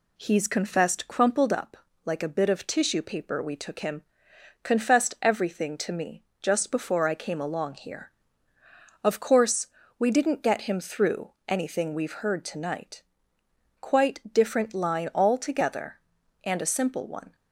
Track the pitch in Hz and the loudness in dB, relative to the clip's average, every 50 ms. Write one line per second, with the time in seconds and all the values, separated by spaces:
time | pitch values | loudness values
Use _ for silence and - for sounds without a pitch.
0 | _ _ _ _ - - 214 208 190 - - 208 185 - - 190 180 180 - - | _ _ _ _ -2 2 2 2 2 2 0 -2 -2 2 4 4 4 4 2 -4
1 | - - - - 240 240 240 202 277 - 190 - - _ - - _ _ _ _ | -6 -8 2 2 2 4 4 2 2 2 2 -2 -2 _ -18 -20 _ _ _ _
2 | _ - 160 160 170 160 151 190 196 202 196 190 - - - 320 311 - - 160 | _ -6 -4 -4 -4 -4 0 2 2 2 2 -2 -2 -4 -2 0 0 0 0 -2
3 | 156 - - 160 - - 147 139 143 156 147 143 - - - - - 151 151 147 | -4 -4 -10 -10 -6 -6 -6 -6 -4 -6 -8 -8 -10 -12 -10 -6 -6 -6 -6 -8
4 | _ _ _ _ _ _ - - - - _ _ _ - 233 226 220 - 254 240 | _ _ _ _ _ _ -20 -20 -20 -20 _ _ _ 0 0 2 4 4 4 4
5 | 240 - - _ - 226 220 220 190 170 - - 165 147 151 147 - - 180 170 | 4 0 -6 _ 2 2 2 2 -2 -4 -4 -6 -8 -8 -6 -8 -6 -6 -4 -6
6 | 156 - - - _ _ _ _ - 190 202 202 - - - - - - 180 170 | -6 -8 -10 -16 _ _ _ _ 0 0 0 0 0 -2 -2 -4 -2 -2 0 0
7 | 160 160 160 - - - 175 151 143 147 160 165 156 143 135 - - - - - | 2 0 -2 -4 -4 -6 -4 -4 -4 -4 -4 -4 -4 -6 -8 -14 -14 -14 -14 -14
8 | - - _ _ _ _ _ _ _ _ _ _ _ - - - - - _ _ | -16 -20 _ _ _ _ _ _ _ _ _ _ _ -20 -20 -20 -20 -20 _ _
9 | - 208 208 - - - 269 247 240 220 - - - _ _ _ _ _ _ _ | -2 -2 -2 -2 2 6 6 6 6 6 2 -2 -4 _ _ _ _ _ _ _
10 | 233 247 226 294 285 320 294 - - 233 208 - - - 196 185 - - - - | 0 4 4 4 2 2 -2 2 2 2 2 2 0 -4 -4 -4 -4 -8 0 2
11 | 208 165 - - - - _ _ _ - 190 190 165 - - 175 165 160 151 160 | 2 2 2 -2 -6 -14 _ _ _ -4 -2 -2 -2 -4 -4 -4 -4 -2 -2 -4
12 | 156 151 - - - 208 196 165 _ - - 151 156 175 156 - - _ - - | -4 -4 -6 -6 -4 -2 -2 -4 _ -10 -10 -8 -6 -6 -6 -6 -8 _ -20 -20
13 | _ _ _ _ _ _ _ _ _ _ _ _ _ _ _ _ - - - 269 | _ _ _ _ _ _ _ _ _ _ _ _ _ _ _ _ -4 2 4 4
14 | 277 277 - - _ 214 _ 226 220 220 - 233 214 220 - 190 180 170 165 165 | 4 2 0 -8 _ 2 _ 4 4 4 2 -2 -2 -2 -4 -4 -2 0 -2 -2
15 | 165 - - - 190 208 247 254 - - 277 - 165 139 - - - - - _ | -4 -2 2 4 4 4 4 2 -2 -4 -2 0 0 0 -2 -6 -10 -10 -14 _
16 | _ _ _ _ _ _ _ _ _ 196 185 180 175 - - - 262 262 262 - | _ _ _ _ _ _ _ _ _ -4 -4 -2 -2 -4 -2 0 -2 -2 -2 -4
17 | 104 - - - - - _ _ _ _ | -8 -8 -10 -12 -12 -14 _ _ _ _